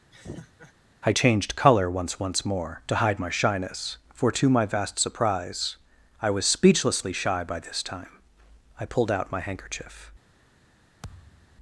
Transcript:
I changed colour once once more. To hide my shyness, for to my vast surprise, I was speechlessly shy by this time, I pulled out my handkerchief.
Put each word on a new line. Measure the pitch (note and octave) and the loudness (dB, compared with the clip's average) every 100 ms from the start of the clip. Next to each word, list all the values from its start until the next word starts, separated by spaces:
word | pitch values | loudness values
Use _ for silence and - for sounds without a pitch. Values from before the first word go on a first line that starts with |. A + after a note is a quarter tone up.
| _ - - - - _ - _ _ _ - | _ -20 -16 -16 -18 _ -20 _ _ _ 0
I | |
changed | G2+ B2+ G#2+ - - | 4 4 4 0 4
colour | C#3+ A2 F2+ | 6 6 4
once | F2+ F2 - | -2 -4 -6
once | F#2+ F2 G2+ | -4 -4 -2
more. | F#2+ D#2+ D#2+ - | -4 -4 -10 -4
To | G#2+ | 0
hide | A2+ G2 | 0 0
my | F2 | -4
shyness, | - A#2 G2 F#2 - - - _ | 0 0 0 -4 -8 -10 -12 _
for | - A#2+ | 0 0
to | - C#3 | 4 4
my | B2+ G#2 | 4 2
vast | G#2 G2 - | -2 -4 -2
surprise, | - - A2 F#2+ F#2 F#2+ - - _ _ _ _ | -4 0 0 0 -4 -6 -8 -8 _ _ _ _
I | A2 | 0
was | G2+ - | 0 0
speechlessly | - F#3+ F#3+ B2+ - F#2+ | 6 6 6 0 -2 -4
shy | F2+ G#2+ F2+ | -4 -2 -2
by | F2 E2+ | -4 -8
this | - - | -8 -10
time, | - F#2 F2+ - _ _ - - _ - | -8 -10 -14 -20 _ _ -20 -20 _ -12
I | A2 | -2
pulled | - G#2+ | 0 2
out | G2 - | 0 -2
my | F#2+ | -6
handkerchief. | G2 F#2 - - - - - - _ _ _ _ _ _ _ _ - - - - _ - | -6 -8 -10 -12 -12 -18 -20 -20 _ _ _ _ _ _ _ _ -18 -18 -20 -20 _ -20